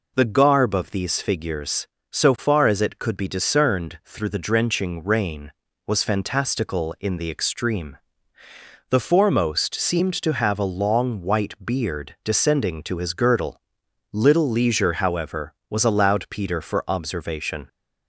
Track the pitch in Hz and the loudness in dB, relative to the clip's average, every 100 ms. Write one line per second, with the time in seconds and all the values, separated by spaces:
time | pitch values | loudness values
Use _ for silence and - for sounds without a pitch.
0 | _ - 120 104 143 139 120 95 85 98 | _ 0 2 6 6 6 4 0 -2 -4
1 | 90 - - 90 80 76 73 - - _ | -4 -2 -2 -2 -2 -6 -4 -6 -8 _
2 | _ - 143 123 - 147 131 98 104 - | _ 2 2 4 2 4 4 2 0 -2
3 | 117 98 92 95 - 147 147 92 82 - | -6 -4 -4 -4 0 2 2 2 -4 -10
4 | _ - 104 92 - 113 117 - 92 85 | _ -6 -4 -4 0 2 2 0 -2 -4
5 | 85 110 92 76 73 _ _ _ - 107 | 0 0 0 -6 -12 _ _ _ -4 -2
6 | - 98 92 135 135 - 110 92 80 - | 0 0 0 -2 -2 -4 -2 -2 -2 -4
7 | 101 87 82 76 - - 117 104 76 69 | -4 -2 -4 -4 -6 -4 -2 -2 -6 -14
8 | _ _ _ _ - - - - _ 127 | _ _ _ _ -20 -20 -20 -20 _ 0
9 | - 180 202 131 82 76 - - - 175 | 4 4 4 4 2 -2 -4 -4 -2 0
10 | 185 180 160 123 110 101 98 92 101 113 | 0 0 -2 0 0 0 -2 0 2 2
11 | 127 107 87 107 104 - 92 131 104 76 | 0 -4 0 0 -2 -6 -4 -2 -2 -4
12 | 71 - - 107 - 151 104 80 - 85 | -10 -8 -2 0 2 2 0 -4 -6 -4
13 | 87 85 120 120 76 - _ _ _ _ | -4 0 2 2 -2 -8 _ _ _ _
14 | _ 107 123 156 147 113 120 107 92 82 | _ 2 4 6 2 2 2 2 0 2
15 | 95 87 78 78 76 _ _ 107 117 104 | 0 0 -4 -6 -8 _ _ 0 2 4
16 | 98 101 - - 95 85 - 101 - 92 | 4 2 -2 -6 -4 -4 -2 -4 -2 -4
17 | 80 90 80 80 - 76 69 _ _ _ | -4 -6 -6 -6 -6 -8 -12 _ _ _